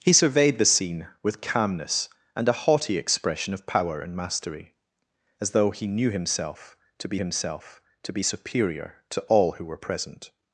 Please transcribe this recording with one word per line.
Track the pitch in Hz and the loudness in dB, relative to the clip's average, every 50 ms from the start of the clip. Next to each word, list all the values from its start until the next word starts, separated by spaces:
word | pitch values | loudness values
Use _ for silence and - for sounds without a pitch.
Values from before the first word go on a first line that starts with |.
| _ | _
He | 180 170 | 6 6
surveyed | - 175 147 131 147 147 147 131 | 6 6 4 6 6 4 4 4
the | 110 107 | 4 2
scene | - - - 95 87 85 82 80 - _ _ | 4 4 2 0 -4 -6 -8 -8 -12 _ _
with | - 104 104 - | -4 -4 -4 -2
calmness | - - - 120 110 101 92 82 73 - - - - - _ _ _ _ _ | -8 -2 0 0 0 0 0 -4 -4 -4 -4 -4 -4 -6 _ _ _ _ _
and | - 117 120 | 0 0 0
a | 120 | 0
haughty | - - - 151 147 - - 101 | 2 4 4 4 4 2 0 -2
expression | 80 - - - - - 87 80 - - - 98 | -2 0 -2 -2 0 0 -2 -2 -2 -4 -6 -6
of | 92 _ | -8 _
power | - - 101 90 85 78 76 | -2 0 0 0 0 -4 -6
and | 80 87 87 | -6 -6 -6
mastery, | 90 90 87 - - - 85 78 78 - _ _ _ _ _ _ _ _ _ _ _ _ _ _ _ | -6 -6 -4 -6 -6 -6 -8 -10 -10 -14 _ _ _ _ _ _ _ _ _ _ _ _ _ _ _
as | 107 98 | -8 0
though | - 110 104 101 | 2 2 2 2
he | 101 - 110 | 0 -2 -4
knew | 101 101 110 127 123 | -4 -2 0 0 0
himself | 101 95 87 - - - 85 78 73 - - - - _ _ _ _ | 0 -2 -2 -2 -4 -4 -4 -8 -10 -12 -18 -20 -20 _ _ _ _
to | _ - | _ -8
be | 92 98 | -6 -4
himself | 95 95 90 85 - - 87 78 73 - - - - _ _ _ _ | -4 -4 -4 -4 -4 -4 -6 -6 -8 -12 -18 -20 -20 _ _ _ _
to | - - | -14 -8
be | 92 104 | -6 -4
superior | 95 - - - _ - - 127 110 90 78 73 - - - _ _ _ | -4 -4 -4 -6 _ -4 0 0 0 0 0 -4 -10 -12 -14 _ _ _
to | - - | -6 -6
all | - - 113 107 95 82 | 2 6 6 6 6 4
who | - - 85 | 0 -4 -10
were | 80 80 | -10 -10
present. | - - - 92 80 - - - - - - _ _ _ _ | -8 -6 -6 -6 -6 -6 -10 -12 -18 -20 -20 _ _ _ _